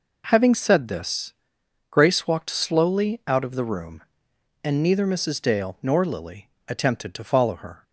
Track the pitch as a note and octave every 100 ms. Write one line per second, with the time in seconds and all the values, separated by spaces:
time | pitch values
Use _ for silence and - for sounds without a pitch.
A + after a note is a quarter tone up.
0 | _ _ - A3 B3 A#3 - F3+ A#2 F2+
1 | E2+ - - _ _ _ _ _ _ -
2 | D#3 - - D#3+ - - - D#3+ E3+ G3
3 | G#3 A3+ - C3 C3 C3 A#2 F#2+ E2 D#2+
4 | _ _ _ _ _ _ D3+ C#3+ E3 F#3+
5 | G3 F3+ - C#3+ B2+ G#2 F#2+ - C3+ D#3
6 | F#3 F2+ E2 F#2 _ _ - A#2+ C3+ A#2+
7 | G2 - A2 C3 A#2+ F2+ E2+ - _